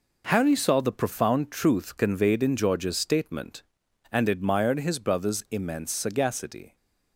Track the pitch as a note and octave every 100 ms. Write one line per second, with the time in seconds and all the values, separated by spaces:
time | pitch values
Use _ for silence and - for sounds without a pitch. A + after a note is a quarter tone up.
0 | _ _ - G#3 C#4+ C#4+ - C3+ B2+ -
1 | G#2+ - A2 C3 C#3+ - E3 G#2 - -
2 | G#2 F#2+ G#2 A2 C3 C3 G#2 F2+ F2+ F2
3 | - D#3 - D#2 - - _ _ _ _
4 | _ A#2 G#2+ F#2 G2 G2 A2 C#3+ D3 D3+
5 | G#2 F2+ G2+ G#2+ - G#2+ F2+ D#2+ D#2+ -
6 | G#2+ G#2+ C3 - - - - _ _ _
7 | _